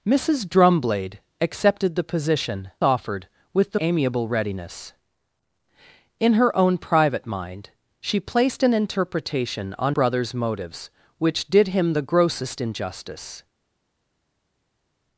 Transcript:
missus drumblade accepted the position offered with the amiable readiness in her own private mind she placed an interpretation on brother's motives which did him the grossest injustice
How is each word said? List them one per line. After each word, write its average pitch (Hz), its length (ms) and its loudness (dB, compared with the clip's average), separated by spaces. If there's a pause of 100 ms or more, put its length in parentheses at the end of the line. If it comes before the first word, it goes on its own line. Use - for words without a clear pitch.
missus 262 440 0
drumblade 123 720 2 (220)
accepted 196 520 0
the 170 100 -2
position 143 680 -4 (120)
offered 120 440 -2 (280)
with 196 160 2
the 208 80 -2
amiable 135 480 0
readiness 104 640 -6 (1300)
in 233 140 4
her 233 240 4
own 185 200 4
private 151 480 2
mind 95 440 -8 (320)
she - 180 -2
placed 247 420 0
an 254 120 4
interpretation 156 1040 -2
on 139 160 0
brother's 123 440 0
motives 107 560 -6 (280)
which 160 300 -2
did 202 200 4
him 180 240 0
the 151 80 0
grossest 160 640 0
injustice - 800 -8 (1700)